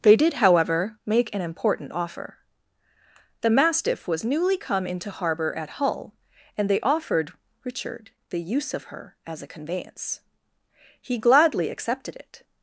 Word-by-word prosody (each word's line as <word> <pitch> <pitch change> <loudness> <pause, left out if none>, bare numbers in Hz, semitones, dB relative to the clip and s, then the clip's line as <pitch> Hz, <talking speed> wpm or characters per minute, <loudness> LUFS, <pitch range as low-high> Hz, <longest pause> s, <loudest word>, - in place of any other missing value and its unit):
They 210 -2 +10
did, 315 +8 +3
however, 180 -1 +4
make 220 +1 +1
an 200 - -2
important 165 -1 -2
offer. 170 +1 -6 1.0
The 230 - +3
Mastiff 320 +5 +3
was 165 +2 -2
newly 345 +10 +2
come 190 - -2
into 180 +3 -5
harbour 165 -4 -2
at 160 -2 -6
Hull, 280 - -3 0.4
and 205 -1 0
they 200 - +2
offered 255 - 0 0.3
Richard 235 -2 -7 0.2
the 175 - -3
use 250 - -2
of - - -5
her - - -14
as 160 -1 -8
a - - -11
conveyance. 165 +4 -6 0.8
He 250 -1 -3
gladly 275 +8 +5
accepted - - -4
it. - - -18
210 Hz, 145 wpm, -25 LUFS, 170-250 Hz, 1.0 s, They